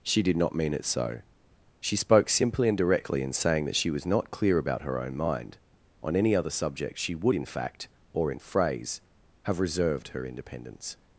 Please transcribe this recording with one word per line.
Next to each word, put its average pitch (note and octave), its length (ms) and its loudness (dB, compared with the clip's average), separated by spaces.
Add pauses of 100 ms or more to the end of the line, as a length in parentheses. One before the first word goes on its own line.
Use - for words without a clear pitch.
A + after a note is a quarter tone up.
She - 200 2
did F2 140 4
not E2+ 180 2
mean D#2 180 0
it C#2 120 -6
so; A#1 360 -2 (580)
she - 160 -4
spoke - 340 6
simply A#2+ 380 2
and G#2+ 100 2
directly F2 440 2
in C2+ 120 -4
saying D#2+ 320 2
that C#2 100 -4
she - 140 0
was D2 160 -4
not G2 260 0
clear F#2+ 260 2
about C2+ 240 -2
her C2 180 -4
own C2 160 -6
mind; C2 440 -4 (420)
on D#2+ 140 -2
any G#2+ 200 4
other D#2 140 0
subject D2 480 -4
she - 180 -6
would G2+ 200 2
in D2 120 0
fact, - 440 -8 (240)
or D#2+ 180 0
in B1+ 80 -8
phrase, D2 640 -2 (440)
have F#2 140 -2
reserved E2 500 0
her B1+ 160 -8
independence. B1 720 -12 (220)